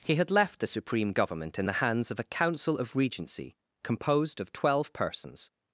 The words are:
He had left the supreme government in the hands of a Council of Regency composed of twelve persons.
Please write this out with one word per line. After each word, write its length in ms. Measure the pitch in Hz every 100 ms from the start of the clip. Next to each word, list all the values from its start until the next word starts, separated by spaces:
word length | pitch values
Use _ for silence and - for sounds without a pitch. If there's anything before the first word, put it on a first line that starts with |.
He 120 | -
had 160 | 156 175
left 300 | 202 196 -
the 60 | 110
supreme 460 | 110 - 117 104
government 460 | 98 98 82 80 -
in 80 | 98
the 160 | 95
hands 280 | 123 113 117
of 100 | 110
a 100 | -
Council 480 | - 170 165 - 151
of 180 | 123 135
Regency 600 | 135 - 80 - 65 _ _ _
composed 560 | - 117 - 147 156 -
of 120 | 98
twelve 400 | - 147 143 151
persons. 580 | - 87 - 71 - - _ _